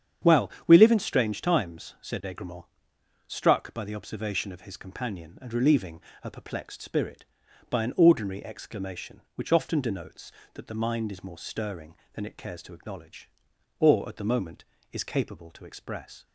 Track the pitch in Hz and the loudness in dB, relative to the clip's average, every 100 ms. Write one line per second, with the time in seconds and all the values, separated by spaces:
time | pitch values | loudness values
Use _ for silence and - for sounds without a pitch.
0 | _ _ 165 151 98 - - 170 220 226 | _ _ 4 4 2 -10 8 10 10 8
1 | - 135 107 101 175 165 87 82 - - | 2 0 0 -2 0 0 0 -10 -16 -18
2 | - 104 95 92 90 87 - _ _ _ | -10 -8 -8 -8 -10 -10 -16 _ _ _
3 | _ _ _ - 175 139 - - 101 107 | _ _ _ 0 2 2 0 -10 -8 -8
4 | - 104 107 101 101 90 - - 95 - | -8 -6 -4 -4 -6 -12 -14 -14 -14 -8
5 | 123 92 82 90 123 117 135 143 92 80 | -8 -8 -12 -14 -4 2 4 4 0 -14
6 | - - 113 - - 101 - - - 156 | -20 -12 -12 -12 -8 -8 -8 -16 -6 -4
7 | 90 - - _ _ - _ 120 113 - | -4 -8 -20 _ _ -20 _ -2 -2 6
8 | 165 123 101 95 107 - - 104 95 92 | 6 6 0 -6 -10 -14 -12 -8 -8 -8
9 | - - _ - - 170 - 156 127 98 | -14 -18 _ -10 0 0 2 -2 -2 -4
10 | 82 - - - - - - 110 113 117 | -8 -16 -20 -20 -18 -16 -10 -4 -2 -2
11 | 110 95 95 85 - - 107 90 78 - | -4 -8 -10 -12 -10 -8 -6 -8 -14 -20
12 | _ - 104 - 107 87 - 85 - 95 | _ -10 -10 -10 -12 -12 -14 -14 -12 -12
13 | 80 - - _ _ _ _ _ 156 107 | -14 -20 -20 _ _ _ _ _ 4 4
14 | 101 - 104 123 87 78 - _ _ 110 | 0 -6 -2 -2 -4 -14 -20 _ _ -12
15 | - 143 - 92 82 - 85 - - 101 | -4 -4 -4 -10 -16 -18 -18 -16 -12 -12
16 | 71 - _ | -12 -20 _